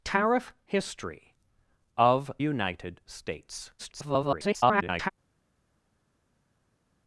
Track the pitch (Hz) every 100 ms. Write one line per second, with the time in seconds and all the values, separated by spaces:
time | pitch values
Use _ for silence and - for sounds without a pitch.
0 | - 196 214 247 - _ _ 196 - -
1 | 90 76 _ _ _ _ _ _ _ -
2 | 120 131 143 - 147 135 98 87 90 87
3 | - - - 78 _ - - _ - -
4 | 147 143 143 151 202 208 127 202 104 87
5 | - _ _ _ _ _ _ _ _ _
6 | _ _ _ _ _ _ _ _ _ _